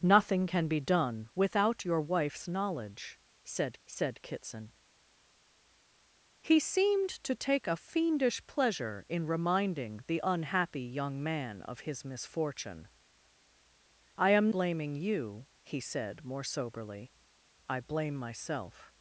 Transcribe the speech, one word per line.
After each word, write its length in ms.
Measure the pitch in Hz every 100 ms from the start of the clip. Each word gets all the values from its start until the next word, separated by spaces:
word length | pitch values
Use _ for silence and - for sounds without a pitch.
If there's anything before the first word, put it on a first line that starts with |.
"Nothing 460 | 180 202 - 185 185
can 200 | 185 160
be 120 | 156
done 500 | 139 180 131 113 110
without 500 | - 196 208 214 233
your 160 | 180 165
wife's 460 | 151 180 147 - -
knowledge," 720 | 180 202 151 107 98 - - _ _
said 360 | - - 139 -
said 360 | - - 143 120
Kitson. 500 | - 147 - 113 110 _ _ _ _ _ _ _ _ _ _ _ _ _ _ _ _ _
He 160 | - 320
seemed 520 | - 370 403 403 381 -
to 140 | - 262
take 320 | - 277 -
a 80 |
fiendish 720 | 170 - 330 330 302 254 - -
pleasure 580 | - 254 190 117 101 -
in 180 | 170 156
reminding 760 | 165 170 185 202 151 113 107 -
the 140 | 165
unhappy 560 | 185 175 151 185 175 139
young 420 | 123 131 143 139
man 380 | 151 156 127 98
of 180 | - 123
his 240 | - 139
misfortune. 840 | 135 127 - 165 151 - 110 82 85 _ _ _ _ _ _ _ _ _ _ _ _ -
"I 140 | 190
am 200 | 208 214
blaming 460 | 190 180 165 147
you," 520 | 143 190 202 110 104 131 _
he 180 | - 147
said 420 | - 139 107 -
more 200 | 135 135
soberly, 680 | 135 - 120 113 107 101 123 _ _ _ _ _ -
"I 140 | 131
blame 340 | 123 156 156
myself. 800 | 143 120 120 - 143 104 - - _